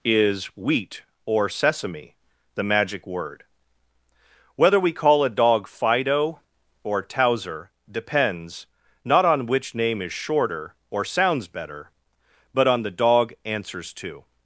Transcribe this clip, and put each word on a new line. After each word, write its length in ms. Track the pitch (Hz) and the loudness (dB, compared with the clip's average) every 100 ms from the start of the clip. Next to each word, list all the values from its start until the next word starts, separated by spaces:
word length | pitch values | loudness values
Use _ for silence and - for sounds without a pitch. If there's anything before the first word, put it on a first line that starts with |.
Is 420 | 117 110 104 98 - | 2 2 2 0 -8
"wheat" 480 | - 107 147 95 - _ _ | -8 -4 -4 -6 -18 _ _
or 220 | - 110 101 | -2 0 0
"sesame" 680 | - 147 156 101 78 80 _ _ _ _ | 0 0 0 -10 -10 -16 _ _ _ _
the 80 | - | -8
magic 420 | 101 104 98 98 | 0 0 0 -6
word? 380 | - 90 76 71 - _ _ _ _ _ _ _ _ _ _ | -8 -8 -8 -12 -20 _ _ _ _ _ _ _ _ _ _
Whether 240 | - 170 196 | 2 4 4
we 120 | 180 | 0
call 320 | - 151 147 | 2 4 6
a 60 | 135 | 4
dog" 380 | 110 117 113 98 | 4 4 4 0
Fido" 720 | - 113 120 131 143 156 160 _ _ _ _ | -2 0 2 2 0 -2 -6 _ _ _ _
or" 200 | 107 101 | -4 -4
Towser" 680 | 95 135 127 117 90 80 90 _ _ | -4 0 2 0 -6 -12 -14 _ _
depends 760 | 98 - 147 123 87 82 - - _ _ _ | -12 -2 0 0 -2 -12 -16 -20 _ _ _
not 200 | 120 151 | 2 4
on 200 | 180 147 | 4 2
which 300 | 117 131 - | 0 -2 -2
name 260 | 117 113 110 | -4 -2 -2
is 100 | 90 | -6
shorter 640 | - - 151 117 80 78 _ _ | -10 -2 0 0 -4 -10 _ _
or 160 | 104 | -6
sounds 420 | 101 - 190 151 95 | -4 0 0 0 -6
better 440 | 90 78 73 71 _ _ _ _ _ _ | -10 -10 -14 -18 _ _ _ _ _ _
but 140 | 131 135 | 0 2
on 160 | 120 | 2
the 80 | 107 | -2
dog 420 | 90 117 120 110 - | 0 4 4 2 -6
answers 480 | 110 107 95 92 80 | -8 -6 -6 -12 -12
to. 300 | - 110 78 _ _ | -12 -12 -12 _ _